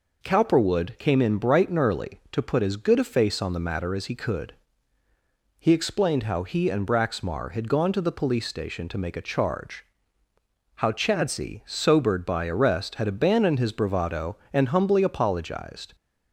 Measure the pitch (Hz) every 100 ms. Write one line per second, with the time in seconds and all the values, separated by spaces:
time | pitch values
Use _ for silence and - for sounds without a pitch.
0 | _ _ - 190 226 151 98 87 90 -
1 | 156 131 117 104 120 151 196 170 127 78
2 | 55 - _ - - 127 98 101 - 247
3 | 247 131 104 - 95 87 85 80 87 98
4 | - 123 - 90 67 - _ _ _ _
5 | _ _ _ _ _ _ - 160 - -
6 | 190 143 110 87 90 170 180 98 98 117
7 | 113 - 92 73 64 98 117 143 175 196
8 | 170 - 139 120 - - 76 - 85 98
9 | 87 - - - 95 62 - - _ _
10 | _ _ _ _ _ _ _ - 113 113
11 | - 202 156 - 64 110 - - - 156
12 | 117 92 87 85 85 87 131 92 - -
13 | 104 98 165 226 196 139 117 - 104 95
14 | 85 85 80 - _ 139 131 175 190 196
15 | 190 - 113 87 82 - 50 - - -
16 | _ _ _